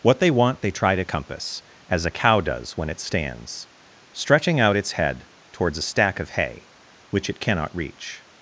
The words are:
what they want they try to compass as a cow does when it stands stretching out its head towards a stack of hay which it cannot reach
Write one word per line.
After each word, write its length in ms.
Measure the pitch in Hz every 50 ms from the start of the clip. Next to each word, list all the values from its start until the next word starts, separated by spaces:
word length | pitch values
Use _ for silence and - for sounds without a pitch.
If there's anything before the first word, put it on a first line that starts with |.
what 180 | - 117 131 -
they 120 | 185 175
want 300 | 143 120 123 123 131 -
they 100 | - 101
try 240 | 92 - - 95 95
to 100 | 92 92
compass 580 | - - 78 69 - 69 73 - - - - - - - - - -
as 160 | 90 85 85
a 60 | 82
cow 280 | - - - 117 110 104
does 380 | 82 76 62 60 58 - -
when 120 | - 80 78
it 100 | 78 -
stands 680 | - - - 90 76 67 60 57 58 - - - - - - - - - - - - _
stretching 480 | - - - - 139 156 - 180 165 139
out 180 | 117 104 101
its 160 | 101 98 - -
head 320 | - 82 71 65 64 - - _ _ _ _
towards 260 | - - 92 85 73
a 40 | 82
stack 380 | - - - - 107 95 90 -
of 120 | 80 -
hay 380 | - - 80 62 57 - - _ _ _ _ _ - _ - _
which 200 | - 98 - -
it 100 | - -
cannot 360 | - 120 101 85 76 - -
reach 500 | 87 78 67 - - - - - - - _ - _